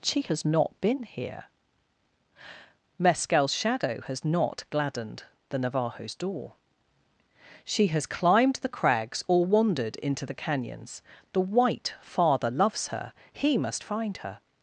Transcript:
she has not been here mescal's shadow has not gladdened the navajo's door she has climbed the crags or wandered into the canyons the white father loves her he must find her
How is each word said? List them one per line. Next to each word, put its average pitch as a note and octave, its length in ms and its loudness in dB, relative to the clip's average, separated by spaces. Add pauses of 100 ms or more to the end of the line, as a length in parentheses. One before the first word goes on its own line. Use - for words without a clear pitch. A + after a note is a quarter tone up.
she - 200 -2
has D#3 200 -2
not D#3 280 2 (100)
been B3+ 220 0
here - 400 -10 (1500)
mescal's D#3 560 4
shadow C3 540 -2
has C3 160 -6
not D#3 460 0
gladdened B2 560 -4 (240)
the C3+ 100 -4
navajo's B2 560 -4
door E3+ 380 -6 (1120)
she - 220 2
has D#3 200 0
climbed A3+ 540 4
the C4 80 -4
crags A#2+ 580 0
or F3 180 4
wandered F#3 520 2
into C#3+ 280 -2
the C#3 80 -8
canyons A#2 720 -6 (300)
the F#3+ 80 2
white G3+ 600 2
father C#3+ 480 2
loves F3 380 0
her A2+ 240 -8 (220)
he C#4+ 240 2
must A#2 260 -2
find G#3+ 360 -6
her G2+ 200 -10 (240)